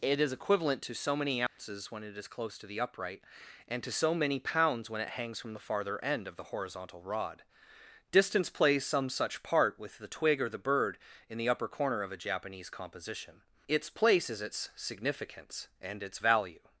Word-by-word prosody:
It 140 +1 +3
is 150 -3 +3
equivalent 155 -2 +2
to 120 - -6
so 145 +4 0
many 140 -4 +1
ounces 100 -5 -4
when 110 -1 -9
it 105 -1 -11
is 105 - -8
close 110 -4 -7
to 105 - -14
the 105 - -6
upright, 125 0 -4 0.5
and 120 +1 -4
to - - -5
so 160 +1 +3
many 145 -4 +2
pounds 135 -6 +2
when 110 -1 -3
it - - -3
hangs 115 -2 -5
from 115 -2 -9
the 105 - -10
farther 100 -1 -3
end - - 0
of - - -11
the - - -11
horizontal 90 -2 -7
rod. 105 +3 -4 0.7
Distance 195 -1 +6
plays 140 -2 +5
some 135 -2 +1
such 130 - -2
part - - +4
with - - -12
the - - -11
twig 155 -3 +3
or 120 - +1
the - - -7
bird 140 +1 +2 0.3
in 110 - -8
the 115 +1 +1
upper 125 - +2
corner 140 -7 0
of 100 -1 -5
a 95 - -7
Japanese 95 0 -5
composition. - - -10 0.2
Its 155 +1 +1
place 215 - +6
is 110 -3 -5
its 105 - -4
significance - - -5
and 100 +2 -8
its 95 -1 -7
value. 110 -7 +4
120 Hz, 205 wpm, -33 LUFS, 105-140 Hz, 0.7 s, Distance